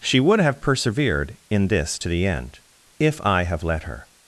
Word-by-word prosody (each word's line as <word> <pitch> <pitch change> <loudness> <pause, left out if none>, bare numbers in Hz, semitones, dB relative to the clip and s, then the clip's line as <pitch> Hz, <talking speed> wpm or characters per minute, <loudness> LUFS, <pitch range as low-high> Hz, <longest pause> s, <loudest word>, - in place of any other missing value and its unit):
She 130 - +4
would 205 +12 +5
have 140 -6 +2
persevered 130 - 0
in 100 -2 +2
this - - 0
to - - -6
the 85 +2 0
end, 75 -11 -5 0.4
if 155 -1 +1
I 90 -3 +3
have 85 -1 -5
let 80 -1 -3
her. - - -13
100 Hz, 195 wpm, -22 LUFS, 85-140 Hz, 0.4 s, would